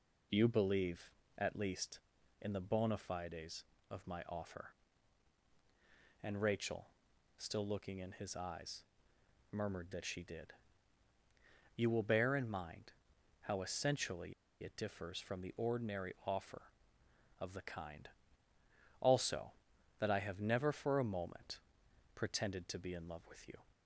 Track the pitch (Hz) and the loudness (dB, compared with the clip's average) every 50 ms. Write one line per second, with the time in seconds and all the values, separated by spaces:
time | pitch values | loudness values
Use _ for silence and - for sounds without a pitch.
0 | _ _ _ _ _ _ - 101 113 120 117 113 101 95 98 98 92 87 87 - | _ _ _ _ _ _ 6 6 6 8 6 6 4 6 4 2 2 0 -2 -6
1 | - - - - _ _ _ - 101 95 - 101 104 95 92 - - - - - | -10 -20 -20 -20 _ _ _ 0 0 0 2 0 -2 -2 0 -2 -6 -8 -10 -18
2 | _ _ _ _ - - _ _ - 107 101 95 92 101 117 110 113 113 107 98 | _ _ _ _ -20 -20 _ _ -4 -2 -2 -2 0 2 2 2 4 2 0 -2
3 | - - 92 87 85 85 82 82 80 82 - - - _ - _ _ _ 104 95 | -2 -4 -4 -4 -4 -6 -6 -8 -8 -8 -10 -12 -14 _ -20 _ _ _ -12 -10
4 | - 95 90 87 - - 87 82 - - - - - - - _ _ _ _ _ | -6 -6 -6 -6 -6 -6 -6 -6 -8 -8 -12 -12 -12 -14 -16 _ _ _ _ _
5 | _ _ _ _ _ _ _ _ _ _ - - _ _ _ _ _ - - - | _ _ _ _ _ _ _ _ _ _ -20 -20 _ _ _ _ _ -20 -20 -20
6 | - - - _ - 104 101 101 104 104 101 95 - - 85 90 - - - _ | -20 -20 -18 _ -6 -4 0 4 4 4 4 4 0 -4 -6 -6 -8 -14 -20 _
7 | _ _ _ _ _ _ _ - - - - 107 104 101 104 98 - - 98 95 | _ _ _ _ _ _ _ -12 -8 -2 0 0 2 2 0 -2 -2 -6 -6 -6
8 | 92 92 95 - 104 95 - - 90 90 82 82 76 - - - - _ _ _ | -6 -8 -8 -8 -8 -6 -6 -4 -4 -4 -6 -6 -8 -10 -12 -12 -14 _ _ _
9 | _ _ _ _ - _ _ _ _ _ - 104 104 101 98 90 85 90 - 87 | _ _ _ _ -20 _ _ _ _ _ -2 0 0 0 0 -2 -4 -6 -6 -6
10 | - - - 87 87 - 85 80 73 - - - _ - _ _ _ _ _ _ | -4 -4 -4 -6 -6 -8 -8 -10 -10 -12 -16 -20 _ -20 _ _ _ _ _ _
11 | _ _ _ _ _ _ _ - - - - - - - - - 117 117 113 113 | _ _ _ _ _ _ _ -20 -20 -20 -20 -20 -20 -14 -2 2 2 4 4 2
12 | 104 110 113 110 117 127 139 139 127 113 101 92 87 80 - 101 110 - - - | 4 6 6 6 6 6 4 2 0 0 -2 -4 -4 -6 -10 -14 -16 -20 -20 -20
13 | _ _ - _ _ - - _ - - 104 95 92 - - - - 143 147 - | _ _ -20 _ _ -20 -20 _ -2 -2 0 0 0 -2 -4 0 2 2 2 2
14 | - - 92 85 85 85 92 _ _ _ _ _ - - _ - 110 101 - - | 0 -4 -2 -6 -6 -8 -10 _ _ _ _ _ -10 -10 _ -4 -4 -4 -4 -6
15 | 92 85 90 - - - 101 92 90 95 - - 117 117 120 123 117 107 101 98 | -8 -6 -6 -8 -4 -4 -4 -4 -4 -6 -2 0 0 0 0 0 -2 -2 -2 -2
16 | 95 92 - - - 95 98 98 - - - - - - _ _ - - - _ | -4 -4 -8 -4 -2 0 0 0 -2 -6 -14 -14 -14 -18 _ _ -20 -20 -20 _
17 | - - - - - - - - 95 92 95 - - - - - 80 76 73 76 | -20 -20 -20 -20 -20 -20 -8 -8 -8 -6 -6 -8 -8 -6 -8 -6 -8 -8 -10 -12
18 | - - - _ - - - _ _ _ _ _ - - - - - - - - | -14 -16 -18 _ -20 -20 -20 _ _ _ _ _ -20 -20 -20 -20 -20 -20 -8 4
19 | - 127 131 123 - - - 64 53 - - - _ _ - - - - _ _ | 8 8 8 8 6 0 0 -2 -4 -8 -16 -20 _ _ -20 -20 -20 -20 _ _
20 | 110 104 101 98 95 104 92 95 104 107 117 123 139 147 139 - - 139 135 139 | 4 4 4 4 4 0 -2 0 4 4 4 6 4 2 2 2 2 4 4 4
21 | 127 107 95 90 85 - 50 - - - - - - - _ - - - - - | 4 4 2 0 -2 -2 -6 -12 -12 -12 -14 -14 -14 -20 _ -20 -20 -20 -20 -20
22 | - - - - 117 101 - - 117 104 95 92 87 - - 95 87 90 90 87 | -20 -20 -4 -2 -2 0 0 0 0 0 0 -4 -6 -4 -6 -4 -4 -4 -4 -4
23 | 82 82 85 82 - - - - - - - - - - - _ _ | -4 -6 -8 -8 -10 -14 -18 -16 -14 -16 -16 -16 -18 -20 -20 _ _